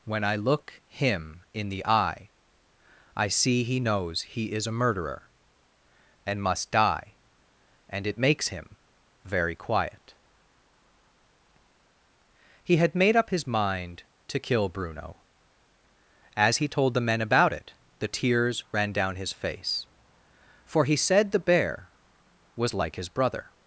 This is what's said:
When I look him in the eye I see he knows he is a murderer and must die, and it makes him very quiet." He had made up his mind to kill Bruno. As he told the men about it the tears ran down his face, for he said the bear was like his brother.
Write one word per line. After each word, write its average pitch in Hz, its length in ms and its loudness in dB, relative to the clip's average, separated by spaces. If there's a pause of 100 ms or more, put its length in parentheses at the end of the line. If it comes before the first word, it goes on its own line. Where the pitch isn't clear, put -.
When 107 180 -2
I 104 120 0
look 117 520 -2
him 87 540 -2 (120)
in 104 140 -6
the 98 180 -6
eye 104 440 0 (880)
I 104 100 0
see 120 380 2
he 127 160 -2
knows 98 420 -2
he - 240 -6
is 107 220 -4
a 113 100 -4
murderer 92 440 -2 (1000)
and 101 180 -2
must 92 280 0
die, 107 440 2 (760)
and 98 160 -6
it 101 100 -2
makes 131 320 2
him - 280 -10 (480)
very 87 320 0
quiet." - 580 -2 (2500)
He 175 140 4
had 165 180 4
made 196 220 4
up 226 140 2
his 165 160 -2
mind 95 580 -2 (240)
to - 100 -4
kill 110 300 2
Bruno. 80 480 -8 (1200)
As 107 220 4
he 147 100 0
told 131 260 0
the 123 60 2
men 113 220 0
about 127 300 4
it - 200 -12 (260)
the 107 100 -4
tears 120 640 0
ran 104 220 0
down 95 240 -2
his 95 160 -6
face, - 540 -6 (760)
for 156 200 2
he 147 120 2
said 196 360 2
the 196 80 2
bear 143 480 0 (680)
was 117 180 -2
like 82 220 -2
his 90 140 -8
brother. - 420 -2 (180)